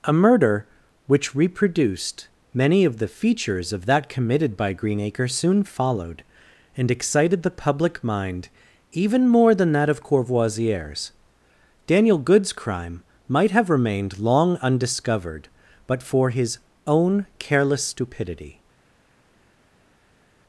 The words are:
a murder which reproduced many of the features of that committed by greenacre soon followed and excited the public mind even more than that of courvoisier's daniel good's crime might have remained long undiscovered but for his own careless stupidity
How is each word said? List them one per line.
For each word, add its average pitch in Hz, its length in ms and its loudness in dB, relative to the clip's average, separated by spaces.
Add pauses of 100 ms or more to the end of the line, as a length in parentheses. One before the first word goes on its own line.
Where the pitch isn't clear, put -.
a 151 100 0
murder 160 520 4 (400)
which 139 300 0
reproduced 160 920 -2 (280)
many 151 300 4
of 123 120 -2
the 107 100 -4
features 98 640 -2
of 95 140 -8
that 135 240 0
committed 123 480 -2
by 101 160 -2
greenacre 104 540 -4
soon 185 360 0
followed 104 600 -4 (520)
and 123 140 -2
excited 160 540 0
the 180 80 -2
public 151 520 -4
mind 95 460 -4 (420)
even 226 380 0
more 233 240 6
than 180 200 2
that 147 160 2
of 143 140 -2
courvoisier's 113 1080 -2 (760)
daniel 202 320 4
good's 180 360 2
crime 85 500 -8 (240)
might 170 240 2
have 202 180 0
remained 104 480 0
long 143 440 2
undiscovered 113 880 -4 (360)
but 131 160 -4
for 131 280 0
his 117 300 -4 (260)
own 180 400 0 (120)
careless 139 480 0
stupidity 87 760 -8 (1900)